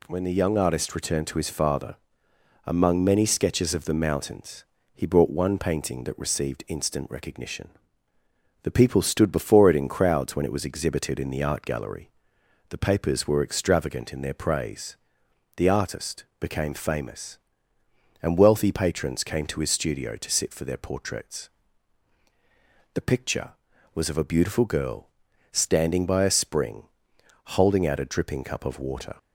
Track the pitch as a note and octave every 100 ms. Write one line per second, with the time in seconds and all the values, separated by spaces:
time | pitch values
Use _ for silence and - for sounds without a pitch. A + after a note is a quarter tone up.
0 | - F2+ F2+ F#2 F#2+ G#2+ F2+ D#2+ - E2+
1 | - D#2+ D#2 D#2+ D2+ - D2+ C#2 C2 -
2 | _ _ _ _ _ _ - E2+ F2 F2
3 | F#2 G2+ G#2+ - F#2 - E2+ E2+ - D#2
4 | D#2+ C#2+ - - - - _ _ _ -
5 | E2 F2+ E2 D#2 F#2 G2 F2+ D#2+ - B1+
6 | A#1+ - - - C#2 C2 - D#2 - C#2+
7 | C2 C2 - - B1+ - - _ _ _
8 | _ _ _ _ _ _ - - B2 G2+
9 | - - G#2 D#2+ - G#2+ G2 D2+ C2+ -
10 | F#2 D2+ B1+ - C2+ C#2 C#2+ B1+ D#2+ C#2
11 | - C#2 C2+ C2 C#2+ D2 - A#1 G1+ G1+
12 | - _ _ _ _ _ _ - - G2+
13 | - C2 - D2 C#2 - - F2 D#2 C2+
14 | A#1 C2 C2+ - E2+ D2 A1+ G#1 - -
15 | _ _ _ _ _ - F2+ G#2 F#2 -
16 | - - - _ E2 - D2+ - - D#2
17 | B1+ - - - _ _ _ _ _ _
18 | _ _ E2 E2+ G#2 A2 G2+ - F#2 -
19 | C#2 B1 - D#2+ D2+ - D2+ - D#2+ C#2
20 | A#1+ A1 - - - - C2 B1+ - C2
21 | - A#1 - - - _ _ _ _ _
22 | _ _ _ _ _ _ _ _ _ -
23 | - B2+ - - - _ _ _ _ D#2+
24 | D#2+ D2+ D2 E2 F2 - A#2 D2+ C2 G1+
25 | _ _ _ _ _ - - E2 E2 F2+
26 | F2+ F#2+ G2 - - D#2 A#1+ G#1 - _
27 | _ _ _ _ - - G2 G2 E2+ C#2+
28 | C2+ - D#2 C#2+ C2 D2 C2+ C2 C2+ C2
29 | - - _